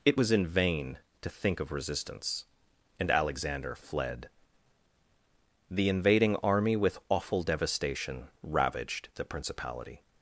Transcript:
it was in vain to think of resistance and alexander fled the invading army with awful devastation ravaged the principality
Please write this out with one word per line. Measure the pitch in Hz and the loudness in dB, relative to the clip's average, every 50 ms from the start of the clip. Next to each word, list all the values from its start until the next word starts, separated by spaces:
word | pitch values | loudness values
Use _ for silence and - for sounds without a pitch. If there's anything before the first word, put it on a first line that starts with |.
| _ | _
it | 143 139 | 4 4
was | 147 123 107 | 4 4 4
in | 113 104 92 | 4 4 2
vain | 80 85 92 92 90 82 76 67 65 65 - _ _ _ _ | 2 2 2 2 4 2 0 -4 -6 -8 -12 _ _ _ _
to | - - | -10 -10
think | - - - 101 87 - | -8 -2 0 0 0 0
of | 76 71 | -4 -6
resistance | 76 71 67 76 73 71 - - - 52 - - - - - _ _ _ _ _ _ _ _ _ _ - | -6 -6 -4 -4 -6 -6 -6 -10 -12 -10 -8 -8 -8 -8 -12 _ _ _ _ _ _ _ _ _ _ -6
and | 87 - | 0 2
alexander | - - 78 76 69 - - 76 71 69 65 64 - | 2 2 2 0 -4 -4 -6 -6 -6 -6 -6 -8 -10
fled | - - - - 73 65 62 62 60 - - _ _ _ _ _ _ _ _ _ _ _ _ _ _ _ _ _ _ _ _ _ _ _ _ _ _ _ _ | -10 -12 -6 -4 -4 -2 -4 -6 -10 -12 -16 _ _ _ _ _ _ _ _ _ _ _ _ _ _ _ _ _ _ _ _ _ _ _ _ _ _ _ _
the | 90 95 98 98 | -2 2 2 2
invading | 95 95 90 101 107 110 110 107 101 - - | 2 4 6 6 6 6 6 4 2 0 2
army | 104 98 101 104 113 110 | 2 4 4 4 2 2
with | 107 101 92 - - _ _ | 4 2 2 0 -2 _ _
awful | 98 95 - - 107 92 | -2 -2 0 -2 -2 0
devastation | 85 85 82 78 82 - - - 76 71 67 - - - 67 64 65 - _ _ - | 0 0 0 0 0 -2 -2 -2 -2 -2 -2 -4 -6 -6 -8 -8 -10 -14 _ _ -10
ravaged | 78 76 73 65 67 - 67 60 - - - - - _ | -2 2 2 2 2 0 -4 -8 -8 -8 -12 -12 -14 _
the | - - | -10 -8
principality | - - 80 76 - - - - 62 62 60 60 62 62 - _ _ _ _ | -8 -6 -8 -8 -8 -8 -6 -8 -8 -8 -8 -12 -12 -16 -18 _ _ _ _